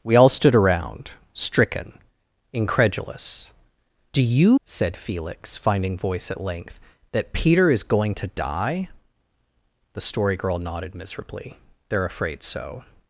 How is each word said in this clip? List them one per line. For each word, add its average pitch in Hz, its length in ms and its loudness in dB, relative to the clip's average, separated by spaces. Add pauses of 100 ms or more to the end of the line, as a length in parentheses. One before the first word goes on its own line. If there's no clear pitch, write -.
We 113 120 4
all 127 140 10
stood - 260 4
around, 87 560 2 (200)
stricken, - 680 -2 (520)
incredulous. - 1000 -2 (640)
"Do 135 100 4
you," 147 380 6
said - 320 -2
Felix, - 600 -8
finding 95 400 0
voice 92 340 -4
at - 100 -8
length, 87 380 -10 (340)
"that 87 200 -4
Peter 165 380 2
is 120 120 2
going 104 340 0
to - 100 -8
die?" 104 640 -6 (1040)
The 95 80 -8
Story 101 340 -2
Girl 92 220 -2
nodded 85 360 -8
miserably. - 640 -14 (300)
"They're 98 160 -2
afraid 82 380 -6
so." 71 420 -8 (260)